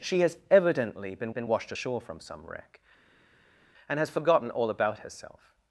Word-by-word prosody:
"She 185 -1 +1
has 170 -1 +1
evidently 130 - +3
been 115 +3 -8
been 115 0 -7
washed 110 - -1
ashore 125 -4 -5
from 80 0 -14
some - - -15
wreck, - - -16 1.1
and 145 - -2
has 155 -1 0
forgotten 160 -7 +2
all 115 - -1
about 105 0 -1
herself. - - -18
120 Hz, 170 wpm, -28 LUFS, 105-160 Hz, 1.1 s, evidently